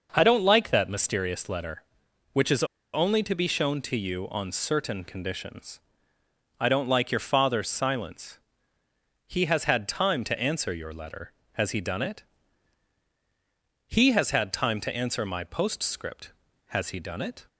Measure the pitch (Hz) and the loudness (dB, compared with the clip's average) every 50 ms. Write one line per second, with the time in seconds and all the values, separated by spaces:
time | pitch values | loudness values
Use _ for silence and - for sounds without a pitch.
0 | _ _ - 156 180 220 247 233 185 190 208 233 220 - - 107 95 95 98 101 | _ _ 2 6 6 6 6 6 6 6 6 6 6 4 2 2 2 2 -2 -2
1 | - - 113 98 92 90 90 - - - 95 87 82 82 78 - _ _ _ _ | -2 0 0 0 0 -2 -4 -4 -4 -6 -6 -4 -4 -6 -10 -10 _ _ _ _
2 | _ _ _ _ _ _ _ 135 135 - 151 123 160 - _ _ _ _ - 151 | _ _ _ _ _ _ _ 2 2 4 2 2 0 -4 _ _ _ _ -2 0
3 | 170 190 214 220 208 - 185 170 180 170 - - 160 143 147 143 - - 131 113 | 2 2 2 0 0 -2 -2 -2 0 -2 0 0 0 0 0 -2 -4 -4 -4 -2
4 | 98 92 92 90 95 - - 101 98 95 - - - - 151 151 - - 110 95 | -2 -2 -2 -4 -4 -4 -4 -6 -4 -4 -6 -6 -2 0 -2 -2 0 -2 -6 -6
5 | 87 - - 95 87 92 90 - - - - - - - - - _ _ _ _ | -8 -8 -10 -6 -4 -4 -6 -6 -10 -12 -12 -14 -16 -16 -20 -20 _ _ _ _
6 | _ _ _ _ _ _ _ _ _ _ _ _ 123 120 131 139 135 123 131 127 | _ _ _ _ _ _ _ _ _ _ _ _ 2 2 2 2 2 2 2 2
7 | 120 - 127 110 - - - 135 135 131 120 110 98 - - - 135 135 135 123 | 2 2 -2 -2 0 2 4 4 4 4 2 0 -2 -4 -4 -2 0 0 0 -2
8 | 98 80 85 - - - - _ _ _ _ _ _ _ _ _ _ _ _ _ | -4 -8 -10 -14 -18 -18 -18 _ _ _ _ _ _ _ _ _ _ _ _ _
9 | _ _ _ _ _ _ - 180 180 151 170 151 - - 135 113 101 - - - | _ _ _ _ _ _ 0 0 2 4 2 2 4 2 2 2 2 -4 -2 0
10 | 185 196 175 135 107 - - - 117 139 165 160 - - 90 82 80 80 78 80 | 0 0 2 0 -2 -4 -2 0 0 -2 0 -2 -2 -4 -4 -4 -6 -8 -8 -10
11 | 78 76 - - 85 - _ _ _ _ _ - 107 98 - 107 87 98 92 98 | -10 -10 -10 -12 -14 -14 _ _ _ _ _ -2 0 0 0 -2 -2 -2 -2 -2
12 | 131 190 214 - _ _ _ _ _ _ _ _ _ _ _ _ _ _ _ _ | -4 -4 -6 -10 _ _ _ _ _ _ _ _ _ _ _ _ _ _ _ _
13 | _ _ _ _ _ _ _ _ _ _ _ _ _ _ _ _ _ _ - 226 | _ _ _ _ _ _ _ _ _ _ _ _ _ _ _ _ _ _ 4 6
14 | 247 269 233 196 143 - - 127 107 95 - - - 120 110 104 - - - 120 | 6 6 6 4 2 2 0 0 0 -2 -2 0 0 0 0 0 -2 -4 -4 -2
15 | 123 120 - - 107 98 90 90 87 - - - 185 214 - - - - - - | -4 -2 -2 -2 -2 -2 -2 -4 -6 -6 -2 -2 -2 -2 -2 -4 -6 -6 -6 -6
16 | - - - - - - _ _ _ _ _ _ _ _ - 98 90 - - 92 | -8 -10 -10 -10 -18 -20 _ _ _ _ _ _ _ _ -4 -2 -2 -2 -8 -8
17 | 82 92 85 92 170 233 - - - _ _ | -8 -8 -8 -6 -8 -8 -8 -14 -20 _ _